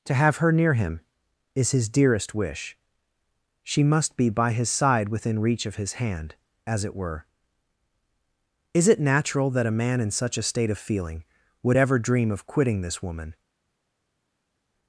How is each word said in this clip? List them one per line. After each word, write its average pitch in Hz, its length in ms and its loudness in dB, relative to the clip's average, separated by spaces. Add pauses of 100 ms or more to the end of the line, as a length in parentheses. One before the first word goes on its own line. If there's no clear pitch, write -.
To - 80 -2
have 147 240 4
her 165 140 2
near 160 220 4
him 85 280 -2 (520)
is 131 180 0
his 120 180 0
dearest 127 440 2
wish. 92 440 -6 (840)
She - 200 0
must 151 340 2
be 123 120 2
by 117 220 0
his 113 180 -2
side 120 400 0
within 110 300 -2
reach 113 260 0
of 104 100 -8
his 101 180 -6
hand, 85 420 -6 (300)
as 110 180 -2
it 104 120 -6
were. 82 320 -6 (1500)
Is 170 140 2
it 226 120 4
natural 139 520 2
that 123 160 0
a 110 100 0
man 123 240 0
in 107 80 0
such 123 280 -4
a 110 60 -4
state 117 280 -2
of 101 60 -2
feeling 82 460 -4 (380)
would 123 160 4
ever 131 240 4
dream 117 320 0
of 98 140 -6
quitting 117 360 0
this 87 220 -8
woman 80 320 -10 (1500)